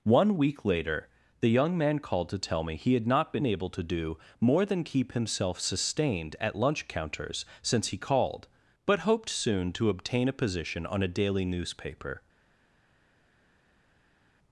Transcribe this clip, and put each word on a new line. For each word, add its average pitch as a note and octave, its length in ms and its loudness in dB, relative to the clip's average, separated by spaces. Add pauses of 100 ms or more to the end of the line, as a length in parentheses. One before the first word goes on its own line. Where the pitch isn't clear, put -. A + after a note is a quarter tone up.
One F3 320 6
week C#3+ 300 0
later E2 440 0 (320)
the A#2+ 80 4
young C#3+ 280 4
man D3 220 2
called F2+ 300 -2
to G2+ 100 -4
tell E2 240 -2
me D#2+ 120 -4
he B2+ 180 2
had A2+ 140 2
not C#3 260 2
been D#3 120 0
able F#2 260 0
to F#2+ 120 -6
do D#2+ 340 -4 (220)
more C#3 260 4
than F#3+ 180 -2
keep C3 320 -2
himself G2+ 460 -2
sustained G2 840 -2
at G#2+ 140 -4
lunch C3 320 0
counters - 580 -6 (180)
since - 260 0
he G2+ 80 -6
called, - 500 0 (380)
but F#3+ 160 2
hoped A3 280 0
soon F#2 440 0
to A2+ 160 2
obtain B2 400 0
a C3+ 40 -2
position F2 540 -4
on G2 160 0
a F#2+ 40 2
daily G2 380 0
newspaper. E2+ 760 -6 (2250)